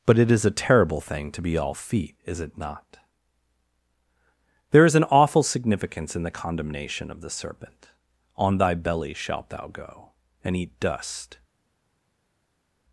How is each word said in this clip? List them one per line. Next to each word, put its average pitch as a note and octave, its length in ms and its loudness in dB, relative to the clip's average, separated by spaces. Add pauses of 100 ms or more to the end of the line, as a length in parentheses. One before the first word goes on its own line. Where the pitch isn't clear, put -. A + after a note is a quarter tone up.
But A2+ 120 6
it A#2 140 4
is A2 140 4
a G2+ 60 4
terrible D#2+ 500 2
thing D2 340 -8
to - 80 -10
be E2+ 180 -2
all C#2+ 160 -4
feet, - 500 -6
is E2+ 160 -8
it D2+ 180 -10
not? D2 400 -12 (1700)
There D#3 160 10
is D#3 100 4
an D#3 80 6
awful D3 380 4
significance G#2 720 -2
in F2 80 -4
the E2 80 -4
condemnation D2+ 800 -8
of D#2 120 -16
the D2+ 80 -12
serpent - 600 -14 (460)
'On F#2+ 220 0
thy F2+ 160 2
belly E2 400 -4
shalt - 360 -8
thou C#2+ 180 -14
go, - 440 -18 (320)
and F2+ 120 -2
eat F2+ 240 -6
dust. - 580 -6 (1500)